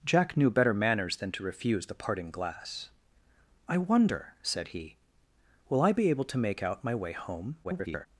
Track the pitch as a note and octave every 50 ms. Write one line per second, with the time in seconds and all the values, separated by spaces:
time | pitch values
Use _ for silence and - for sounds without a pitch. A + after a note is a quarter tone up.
0 | - - - E3+ F3+ - - D3 C#3+ B2+ G#2+ B2+ B2 A#2+ G#2 G2+ G#2+ A2+ A2+ G#2
1 | F#2 F2+ - - G#2 F#2+ - - G2 F#2 - - - A#2+ A2 F#2 E2 - - -
2 | - - G#2 F#2 E2+ E2 D#2+ F2+ F2+ E2+ D#2+ - - - - - - - _ _
3 | _ _ _ _ _ _ _ _ _ _ _ _ _ - E3+ F3+ F3+ F3+ A3+ A#3+
4 | A#3 F#3 G#2+ D2 - - - _ - - - F#2 E2 - - F2 D#2+ D#2 - _
5 | _ _ _ _ _ _ _ _ _ _ _ _ _ _ C#3+ C3 D#3 G3 G#3 A#3+
6 | A3 F3 D3 C3+ C3+ - - B2+ A#2 G#2 G2 - G2 F2+ G2 - - A#2 A#2+ A2+
7 | F#2 E2+ E2 - - - F2+ E2+ F2+ A#2+ D#3 - _ F#2 F#3 F3+ F#2+ F2 D#2+ D2
8 | - _ _